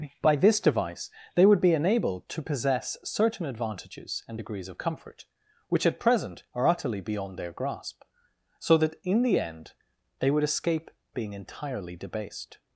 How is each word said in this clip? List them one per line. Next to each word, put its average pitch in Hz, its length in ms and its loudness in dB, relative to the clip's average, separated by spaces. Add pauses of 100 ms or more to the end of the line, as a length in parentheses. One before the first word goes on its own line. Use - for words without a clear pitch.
(180)
By 151 160 4
this 185 240 4
device 98 520 0 (240)
they 180 100 8
would 202 160 8
be 175 140 6
enabled 151 540 0
to - 120 -6
possess 131 600 -2
certain - 420 0
advantages 110 800 -6
and 113 120 -8
degrees 101 320 -6
of 92 100 -12
comfort - 480 -6 (440)
which - 180 2
at - 120 2
present 160 440 0 (100)
are 123 140 0
utterly 131 340 0
beyond 98 380 -4
their 87 120 -6
grasp, - 520 -8 (560)
so - 180 6
that 156 280 0
in 208 180 2
the 226 180 2
end 120 320 -8 (460)
they 135 100 2
would 147 140 2
escape 160 480 -2 (240)
being 107 180 -4
entirely 101 640 -8
debased. - 600 -10 (160)